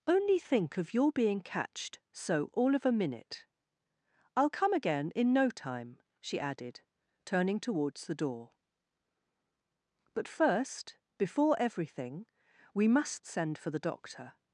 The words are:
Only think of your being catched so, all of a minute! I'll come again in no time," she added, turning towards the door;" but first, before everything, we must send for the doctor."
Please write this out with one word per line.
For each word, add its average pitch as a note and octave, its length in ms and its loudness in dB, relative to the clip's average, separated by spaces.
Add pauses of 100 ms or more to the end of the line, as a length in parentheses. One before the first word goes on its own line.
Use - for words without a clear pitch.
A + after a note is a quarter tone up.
Only G4 320 4
think G3+ 380 0
of F3 160 -4
your C#4 180 4
being G#3 300 0
catched - 580 -8 (120)
so, - 420 -2
all C4 220 4
of C4+ 100 -4
a C4 60 4
minute! E3 540 -4 (880)
I'll C#4+ 140 4
come G4+ 240 0
again D#3+ 420 0
in B3 180 4
no C4+ 160 4
time," B2 520 -8 (180)
she - 200 -6
added, C3+ 420 -8 (440)
turning F#3+ 340 2
towards D3 480 -2
the E3 80 -4
door;" B2 360 -4 (1600)
but A#3 140 -4
first, - 720 -2 (200)
before C#4+ 420 2
everything, D#3+ 680 -4 (480)
we G#3 140 4
must C4+ 380 0
send D#3 320 -4
for - 120 -6
the D3+ 80 -4
doctor." - 560 -8 (200)